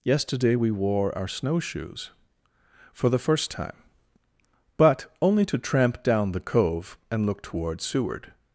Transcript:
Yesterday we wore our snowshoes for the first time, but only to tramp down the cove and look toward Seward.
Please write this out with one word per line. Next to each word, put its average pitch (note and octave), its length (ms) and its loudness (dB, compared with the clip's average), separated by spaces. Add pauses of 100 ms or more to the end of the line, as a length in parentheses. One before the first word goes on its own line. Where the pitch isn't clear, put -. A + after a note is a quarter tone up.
Yesterday B2 520 2
we A#2 180 2
wore G2+ 460 0
our F#2+ 100 -4
snowshoes - 840 -6 (800)
for B2 160 2
the B2 80 2
first - 340 0
time, - 320 -12 (960)
but D#3 440 4
only G3+ 240 4
to - 120 -2
tramp B2 460 0
down G#2+ 300 2
the F2+ 80 -4
cove E2+ 580 0 (120)
and A2 140 -2
look G2+ 180 -2
toward E2 380 -6
Seward. G#2 540 -6 (200)